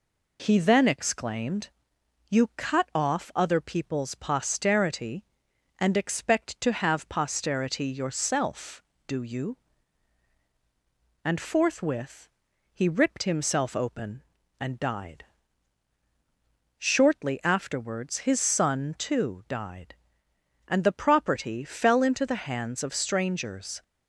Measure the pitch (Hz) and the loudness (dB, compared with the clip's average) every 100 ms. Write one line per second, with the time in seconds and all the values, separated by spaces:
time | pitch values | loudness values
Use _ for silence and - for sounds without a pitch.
0 | _ _ _ _ - 208 165 247 247 - | _ _ _ _ 2 4 6 6 6 2
1 | - - 120 110 117 202 - _ _ _ | -4 -4 -4 -4 -4 -4 -8 _ _ _
2 | _ _ _ 208 240 - - 311 - 160 | _ _ _ 2 2 -2 0 0 0 0
3 | 143 165 - - 180 170 - 175 - 151 | 2 0 -2 0 2 2 0 -6 -2 -4
4 | 135 - - 143 - - 196 208 185 - | -4 -8 -2 -2 -2 -2 2 2 2 -2
5 | 117 147 _ _ _ _ _ _ 190 196 | -8 -8 _ _ _ _ _ _ 2 2
6 | - - - 226 - - 247 214 175 156 | -2 -6 0 0 0 -2 -2 2 2 0
7 | - - 147 - 156 135 131 - 139 131 | -2 -2 -2 -2 -2 -2 -2 -4 -4 -2
8 | 131 - - 269 254 - - - _ _ | -4 -4 0 0 0 -4 -16 -18 _ _
9 | - 131 120 123 160 254 _ _ _ _ | -6 -6 -4 -6 -6 -8 _ _ _ _
10 | _ _ _ _ _ _ _ _ _ _ | _ _ _ _ _ _ _ _ _ _
11 | _ _ 156 165 - 311 330 - 160 123 | _ _ -2 -2 0 2 2 0 -4 -4
12 | 127 - - _ _ _ _ _ 180 165 | -6 -16 -20 _ _ _ _ _ 0 2
13 | 320 - 196 160 147 151 131 - 120 - | 0 0 -2 -2 0 0 0 -2 -4 -4
14 | 110 120 _ _ _ _ 127 123 139 107 | -10 -10 _ _ _ _ -8 -4 -4 -4
15 | 92 73 - _ _ _ _ _ _ _ | -8 -16 -20 _ _ _ _ _ _ _
16 | _ _ _ _ _ _ _ _ - - | _ _ _ _ _ _ _ _ -2 6
17 | 277 - 139 135 170 185 - 135 117 113 | 6 4 -4 -2 0 0 -2 -8 -6 -8
18 | 131 - - - - - 160 135 143 160 | -6 -4 -2 0 0 2 2 2 -4 -6
19 | - 277 143 92 - 123 101 90 82 - | -4 -2 -2 -4 -8 -8 -8 -12 -16 -20
20 | _ _ _ _ _ _ - 190 190 - | _ _ _ _ _ _ -2 2 2 2
21 | - 302 - 135 120 113 143 - 233 247 | 4 4 4 -2 -4 -8 -8 2 4 6
22 | 262 254 269 233 - 120 117 123 139 - | 4 0 -2 -4 -4 -4 -4 -4 -6 -4
23 | - 190 185 180 117 95 - - _ _ | -2 0 0 -2 -6 -8 -12 -14 _ _